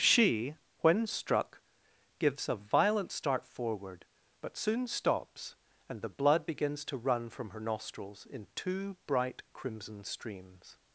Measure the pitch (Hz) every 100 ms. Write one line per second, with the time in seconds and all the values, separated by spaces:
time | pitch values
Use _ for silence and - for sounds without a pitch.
0 | - - 214 110 123 156 _ _ 160 196
1 | 226 - - 113 - - _ _ _ _
2 | _ _ 147 135 - 110 104 143 196 214
3 | 185 - 147 131 - - 120 107 95 87
4 | - _ _ _ 131 - - 226 247 -
5 | - 107 - - - - _ _ - 113
6 | 104 90 139 160 156 147 147 147 - 131
7 | 127 120 117 - 110 107 110 107 - -
8 | 101 104 - 107 101 - 185 190 196 185
9 | - 135 127 - - - 127 110 - 104
10 | 98 - 117 95 92 90 - - _